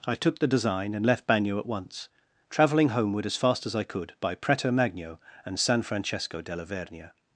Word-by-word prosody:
I 120 - 0
took 160 +5 0
the 150 - +3
design 110 -5 0
and 105 +1 -2
left 125 -2 +3
Bagno 105 -2 +3
at - - -6
once, 105 -6 -8 0.4
travelling 155 0 +5
homeward 105 -4 -1
as 100 - -1
fast 125 -1 +2
as - - -4
I 105 - 0
could - - -8
by - - -2
Prato 140 -2 +1
Magno 90 -10 -1 0.3
and 95 +1 -6
San 120 -2 +4
Francesco 105 -2 -4
della 85 -1 -8
Vernia. 85 -3 -10
105 Hz, 195 wpm, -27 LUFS, 95-125 Hz, 0.4 s, travelling